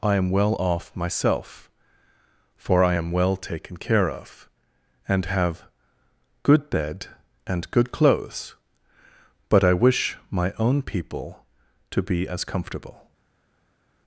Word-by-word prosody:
I 105 -2 +3
am 95 -2 +1
well 100 +3 +3
off 90 -3 -2
myself, 85 0 -2 0.9
for 90 0 +3
I 90 -1 +3
am 85 0 -2
well 90 +2 +2
taken 90 0 -9
care 100 -1 +2
of, - - -13 0.6
and 95 -2 +1
have 90 -2 -1 0.8
good 150 0 +5
bed 75 0 -3 0.4
and 90 -2 -4
good 120 +1 +2
clothes; - - +1 0.9
but 100 -2 +6
I 90 0 +6
wish 125 +7 +3
my 90 -1 -1
own 125 +6 +2
people 95 -10 -8 0.4
to - - 0
be 90 +1 -2
as 90 0 -4
comfortable." 90 -3 -8
90 Hz, 125 wpm, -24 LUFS, 90-105 Hz, 0.9 s, but